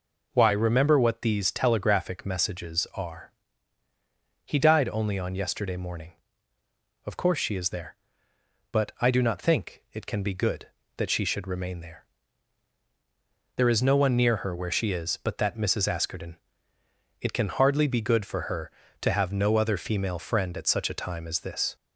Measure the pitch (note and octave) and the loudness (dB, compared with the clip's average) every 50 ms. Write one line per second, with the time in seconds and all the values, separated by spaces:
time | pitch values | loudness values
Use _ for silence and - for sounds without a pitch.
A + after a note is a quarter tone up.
0 | _ _ _ _ _ _ _ B2 A#2 G#2+ G2+ G#2 A2 A2 A#2 B2+ C#3+ C#3+ D#3 C#3 | _ _ _ _ _ _ _ 4 4 4 4 2 2 4 4 4 4 6 4 6
1 | A#2+ A#2 A2+ _ - A#2 G#2+ G2+ G2 - - - - B2 A#2 G#2+ F#2+ G#2+ G2+ F#2+ | 4 2 2 _ 0 0 0 2 0 -2 -2 0 2 2 2 4 4 4 4 4
2 | - - F#2 - - G2 F#2 F2+ - - F2+ - F2+ E2+ E2 E2+ - - - - | 2 -2 -10 -6 -4 -4 -2 -2 -2 -2 -4 -6 -8 -4 -4 -4 -4 -4 -6 -8
3 | F#2 E2+ E2 E2+ - - _ _ _ _ _ _ _ _ _ _ _ _ _ _ | -6 -6 -8 -12 -14 -18 _ _ _ _ _ _ _ _ _ _ _ _ _ _
4 | _ _ _ _ _ _ _ _ _ - - C#3+ C#3+ D#3 D#3+ D#3 C3 A2 F2+ A2 | _ _ _ _ _ _ _ _ _ -4 -2 4 4 6 6 4 2 0 0 -2
5 | A2 G#2+ G2+ F#2+ F2+ F#2 F#2 F#2 F#2 - - - G#2 F#2+ F2+ F2+ F2+ F2 F2 D#2+ | 0 0 0 -2 -2 -2 -2 -2 -4 -4 -4 -4 -4 -4 -4 -4 -4 -6 -6 -8
6 | E2 F2 - _ _ _ _ _ _ _ _ _ _ _ _ _ _ _ _ _ | -10 -14 -16 _ _ _ _ _ _ _ _ _ _ _ _ _ _ _ _ _
7 | _ G#2+ - - - F3+ F3 - - - G#2 F#2 F2+ - - F2 E2 - - _ | _ -10 -8 0 0 0 0 0 -2 -4 -4 -2 -2 -4 -6 -6 -8 -10 -16 _
8 | _ _ _ _ _ _ _ _ _ _ _ _ _ _ - A2 G#2+ - _ - | _ _ _ _ _ _ _ _ _ _ _ _ _ _ 0 0 0 0 _ 0
9 | B2 C3 A#2+ B2+ B2 A#2 G#2 G2+ - - E3 A2+ - - - _ _ _ _ A2+ | 2 4 4 4 2 2 0 0 2 2 2 2 0 -8 -18 _ _ _ _ -10
10 | - - - G#2 F#2+ G2+ F#2+ F2+ A#2 A2 E2+ D#2 - - _ _ _ _ _ - | -8 -4 -4 -2 -2 -2 -2 0 0 0 0 -2 -10 -20 _ _ _ _ _ -4
11 | A2 - - - G#2 - - G#2 F#2 F#2+ F#2 F2+ F2+ F#2 F2+ F2 E2 E2 E2 - | -2 -2 0 -2 -2 -2 -4 -4 -4 -4 -4 -4 -4 -4 -6 -8 -10 -12 -16 -18
12 | _ _ _ _ _ _ _ _ _ _ _ _ _ _ _ _ _ _ _ _ | _ _ _ _ _ _ _ _ _ _ _ _ _ _ _ _ _ _ _ _
13 | _ _ _ _ _ _ _ _ _ _ _ - B2+ A#2+ A#2 G#2+ B2 C3+ C#3 C#3 | _ _ _ _ _ _ _ _ _ _ _ 2 2 4 4 4 4 4 4 4
14 | C#3 C3+ B2 A#2+ B2 A#2+ A2+ G2 - G2 F2 F2 F2+ F2 - - - G#2 F#2 E2+ | 4 4 4 4 4 4 2 2 -2 -4 -4 -2 -4 -2 -2 -2 -2 0 -2 -2
15 | E2 - - - _ A2 G2 - A2 G2+ F#2+ A2+ G#2+ G2 - G#2+ F#2 G#2 F2 E2+ | -4 -4 -6 -2 _ -4 0 0 -2 -2 0 -2 -2 -2 0 0 0 -2 0 -2
16 | - - - E2+ E2+ E2+ E2 _ _ _ _ _ _ _ _ _ _ _ _ _ | -4 -6 -6 -10 -10 -10 -12 _ _ _ _ _ _ _ _ _ _ _ _ _
17 | _ _ _ _ - A2+ - - A2 F2+ - - C3 C#3 C#3 D3 D3+ C#3 B2 A#2+ | _ _ _ _ -6 -4 0 0 -2 -2 2 2 2 2 4 2 0 0 0 -2
18 | G#2 - A#2 A2+ G2 - - F2+ - - G2 E2 D#2+ - _ _ - _ _ _ | 2 2 2 2 0 -2 -6 -6 -4 -4 -6 -6 -6 -10 _ _ -20 _ _ _
19 | - - F2+ G2+ G2 F2+ G2 G2 G2+ G#2 A2 A2 A2 G#2+ G#2 F2+ - - G#2+ G2 | -2 0 2 2 0 0 0 0 2 2 4 2 2 2 -2 -2 -2 -2 -2 -2
20 | F#2+ F#2 F2+ E2 - - - G#2 F#2+ F2+ F2 F2+ - - - G#2 - - F2+ - | 0 -2 -4 -6 -4 -2 -2 -2 -2 -2 -6 -4 -4 -2 -2 -2 -2 -4 -6 -6
21 | - F#2 F2 E2 E2 E2 E2+ - - F#2+ E2 - - - - _ _ _ _ | -6 -6 -6 -6 -6 -6 -6 -6 -6 -6 -6 -4 -6 -6 -6 _ _ _ _